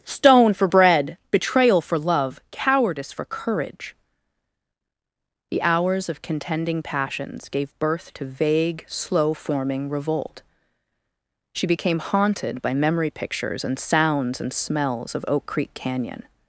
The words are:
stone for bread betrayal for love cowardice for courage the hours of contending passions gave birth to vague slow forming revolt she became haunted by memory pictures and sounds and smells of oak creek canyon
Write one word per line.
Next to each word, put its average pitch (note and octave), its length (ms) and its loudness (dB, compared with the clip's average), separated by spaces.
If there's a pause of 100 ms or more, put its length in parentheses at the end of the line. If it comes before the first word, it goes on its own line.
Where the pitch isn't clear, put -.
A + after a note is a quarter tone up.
stone B3 500 6
for G3 140 2
bread E3+ 520 6 (120)
betrayal A3 520 4
for - 160 -4
love D3+ 420 0 (100)
cowardice A3 600 -2
for D3+ 120 -8
courage - 720 -6 (1500)
the - 120 -2
hours F3+ 460 0
of D#3+ 140 -8
contending D#3+ 600 -4
passions - 680 -6
gave C#3 320 -6
birth D#3 340 -4
to - 100 -8
vague D#3 640 0
slow D#3 460 0
forming C3+ 560 -4
revolt D3 520 -4 (1120)
she - 140 -4
became E3+ 320 0
haunted G3 640 -2
by B2+ 120 -2
memory D#3 360 0
pictures - 540 -6
and B2+ 140 -2
sounds D3 600 0
and B2+ 120 -6
smells C#3 600 -4
of C#3 120 -4
oak C#3+ 200 -2
creek - 280 -6
canyon B2+ 500 -6 (240)